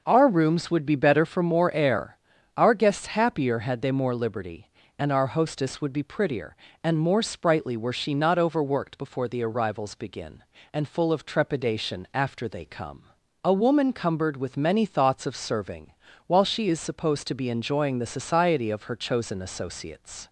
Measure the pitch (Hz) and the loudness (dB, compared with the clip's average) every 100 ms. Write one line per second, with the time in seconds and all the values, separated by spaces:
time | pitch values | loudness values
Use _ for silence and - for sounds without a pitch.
0 | - 220 285 175 156 170 - 170 139 147 | 6 6 8 6 4 2 0 -2 0 4
1 | 147 147 160 - 175 165 175 151 143 104 | 6 6 2 0 0 2 2 2 2 2
2 | - - _ _ _ - 185 208 214 196 | -2 -16 _ _ _ 4 4 6 2 2
3 | - 214 240 - 127 117 117 123 135 135 | -4 0 0 2 0 0 -2 -2 0 0
4 | 131 120 117 101 90 85 - _ _ - | 0 0 -2 -4 -10 -12 -18 _ _ -4
5 | 143 135 131 160 160 - 135 - 147 135 | 0 2 2 0 -2 -2 -6 -4 -4 -4
6 | 143 - 196 110 78 _ - _ 165 160 | -6 -2 -2 -2 -8 _ -20 _ -2 2
7 | 165 208 214 - 175 160 131 117 117 123 | 2 2 0 0 2 2 0 -4 -4 -4
8 | - 143 156 175 170 156 139 139 104 - | -4 0 2 2 2 0 0 -2 -4 -12
9 | 139 - 123 123 113 117 110 107 104 - | -10 -6 -4 -2 -2 0 -2 -2 -8 -8
10 | 104 98 80 - _ - - 151 147 - | -12 -10 -14 -16 _ -20 -8 -6 -4 0
11 | 165 156 - 165 147 139 120 110 - 95 | 0 0 0 -2 0 0 -2 -2 -6 -8
12 | 92 131 135 - 117 95 80 - 78 69 | -6 -2 -4 -4 -10 -10 -14 -12 -12 -14
13 | _ _ _ _ 175 190 240 294 269 - | _ _ _ _ 0 2 4 4 2 0
14 | 175 160 160 135 131 - 156 208 214 - | -2 0 -2 -2 -6 -2 0 2 0 2
15 | 131 131 143 - - 113 98 82 78 _ | 2 2 -6 -8 -4 -4 -4 -12 -16 _
16 | - - - 180 196 - 208 160 - - | -20 -20 2 2 2 0 -2 -2 -4 -4
17 | 160 143 - 131 123 117 113 143 147 127 | -2 -2 -4 -4 -2 -2 -2 -2 0 -2
18 | 117 135 - 170 175 156 110 107 - 120 | -4 -8 -2 2 2 2 -2 -4 -6 -10
19 | - 123 113 98 92 - 90 - 80 76 | -2 -2 -2 -8 -8 -8 -10 -10 -14 -16
20 | - - - | -18 -18 -18